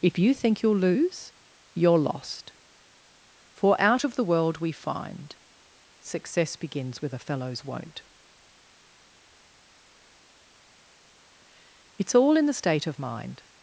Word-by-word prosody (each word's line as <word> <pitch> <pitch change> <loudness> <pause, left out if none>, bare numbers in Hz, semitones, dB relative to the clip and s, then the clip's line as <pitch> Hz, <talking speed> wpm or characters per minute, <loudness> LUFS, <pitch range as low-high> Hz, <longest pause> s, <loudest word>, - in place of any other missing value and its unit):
If 180 0 +2
you 210 +10 +5
think 230 -6 0
you'll 220 -2 +3
lose, 200 - +1 0.4
you're 170 -1 +5
lost 150 - -5 1.0
For 200 0 +3
out 240 +7 +4
of 285 -4 -2
the 250 - 0
world 165 -2 +1
we 165 0 -3
find, 150 - -9 0.7
Success 170 -3 -3
begins 135 -6 -8
with 150 -3 -6
a 130 - -8
fellow's 130 -3 -7
won't - - -11 4.0
It's 200 +4 -3
all 280 +5 +7
in 305 -2 +4
the 290 - +2
state 165 - 0
of 150 -3 -6
mind. 65 - -9
170 Hz, 120 wpm, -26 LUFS, 150-225 Hz, 4.0 s, all